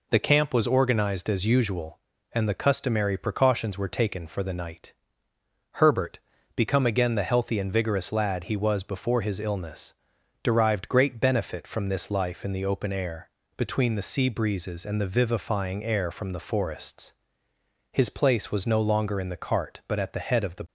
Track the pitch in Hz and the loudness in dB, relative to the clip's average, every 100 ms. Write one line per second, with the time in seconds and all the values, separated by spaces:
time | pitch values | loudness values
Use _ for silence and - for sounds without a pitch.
0 | _ - - 147 151 123 113 127 127 113 | _ 0 4 4 4 0 2 2 4 2
1 | 104 98 - 98 101 123 104 90 80 - | 2 0 0 0 2 2 2 -4 -6 -12
2 | _ _ _ 117 107 98 143 135 131 110 | _ _ _ -2 -2 2 2 2 0 0
3 | 101 98 110 - 131 123 110 92 98 - | 0 -2 -4 2 2 2 -4 -4 -4 0
4 | 113 90 82 - 95 87 85 82 - _ | -2 -2 -8 -6 -4 -4 -6 -10 -20 _
5 | _ _ _ _ _ _ _ - 151 107 | _ _ _ _ _ _ _ 2 4 4
6 | 85 - _ _ _ - 113 143 123 110 | -4 -10 _ _ _ -2 2 2 2 2
7 | 120 110 92 123 - 107 98 107 110 101 | 2 0 2 0 0 -2 0 0 0 0
8 | - 110 104 92 - 104 107 104 - 95 | 0 0 0 -2 -4 -2 0 0 -4 -6
9 | - 123 101 98 107 101 85 73 - _ | -2 0 0 -2 -2 -4 -6 -8 -10 _
10 | _ _ _ _ 123 117 110 107 - 127 | _ _ _ _ 0 4 4 2 2 2
11 | 143 117 131 123 - 87 - 110 98 95 | 2 2 2 2 -2 -10 -6 -4 -2 0
12 | - 101 90 87 101 95 98 98 98 98 | 0 0 -2 -4 -4 -2 -2 -2 -2 -4
13 | 90 82 - _ _ - 120 - 123 107 | -4 -8 -14 _ _ -6 -2 0 0 2
14 | - - 131 117 110 98 92 85 104 107 | 0 2 0 0 0 0 -2 -2 -2 0
15 | 98 101 117 113 - 104 95 95 107 107 | 0 2 2 0 0 -2 -2 -4 -2 -2
16 | 90 - 95 87 - 110 87 76 - - | -2 -4 -6 -6 -2 -2 -2 -4 -8 -6
17 | - _ _ _ _ _ _ _ _ - | -12 _ _ _ _ _ _ _ _ 0
18 | 120 - 139 117 - 104 113 110 107 107 | 0 2 2 2 0 0 2 2 2 2
19 | 104 98 92 87 - 104 78 - - 101 | 0 -4 -4 -8 -2 -2 -2 -12 -4 -4
20 | 95 - - 123 98 - 92 | -2 -6 0 0 0 -6 -12